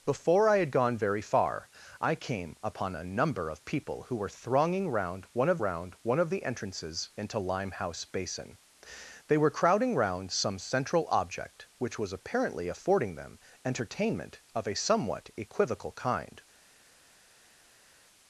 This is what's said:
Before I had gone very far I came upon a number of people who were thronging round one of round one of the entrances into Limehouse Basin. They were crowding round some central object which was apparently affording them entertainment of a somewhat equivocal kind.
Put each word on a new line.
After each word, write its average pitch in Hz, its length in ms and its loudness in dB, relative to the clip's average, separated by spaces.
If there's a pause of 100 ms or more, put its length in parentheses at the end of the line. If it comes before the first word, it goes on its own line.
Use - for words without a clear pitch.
Before 180 460 4
I 208 80 6
had 170 140 2
gone 123 260 4
very 104 240 2
far 92 480 2 (320)
I 151 140 2
came 90 480 -6
upon 98 320 -4
a 80 80 -8
number 95 480 0
of 78 140 -10
people 82 360 -4
who - 140 -6
were 101 180 -4
thronging 170 560 0
round 95 420 -2
one 123 160 2
of 175 120 2
round 92 440 -2
one 120 160 2
of 170 120 2
the 196 160 -4
entrances 92 720 -6
into 104 240 -4
Limehouse 92 640 -4
Basin. - 520 -6 (680)
They 151 100 6
were 151 140 6
crowding 208 460 4
round 95 340 0
some 98 280 -2
central - 500 0
object - 600 -2 (100)
which 117 200 -2
was 98 140 -2
apparently 95 560 -2
affording 117 480 0
them 65 240 -14 (240)
entertainment 127 760 -2 (120)
of 113 100 -2
a 101 100 -2
somewhat 143 600 0
equivocal - 540 -2
kind. 101 500 -4 (1900)